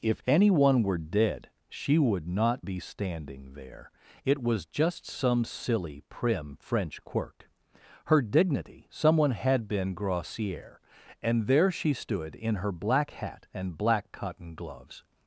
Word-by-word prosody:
If 110 -1 -1
anyone 140 - +6
were 100 -4 0
dead 100 +7 0 0.2
she 150 +3 +1
would 100 - +1
not 115 +7 0
be 95 -2 -5
standing 75 -7 -8
there... 65 -3 -15 0.3
it 140 0 +2
was 115 -4 0
just 165 +4 -1
some 120 -2 +1
silly 85 - -4
prim 85 -12 -3
French - - -3
quirk... - - -6 0.6
her 155 -2 +6
dignity... 150 - +1
someone 155 -3 +4
had 125 -1 +1
been 95 -3 -2
"grossière"... 95 +1 -4 0.4
and 115 -2 0
there 160 +8 +5
she 155 -3 0
stood 95 -10 -5
in 115 -1 -2
her 100 +2 -3
black 125 - +1
hat - - -10
and 95 -3 -6
black 110 +3 +1
cotton 85 -1 -9
gloves.... - - -12
110 Hz, 140 wpm, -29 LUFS, 90-135 Hz, 0.6 s, anyone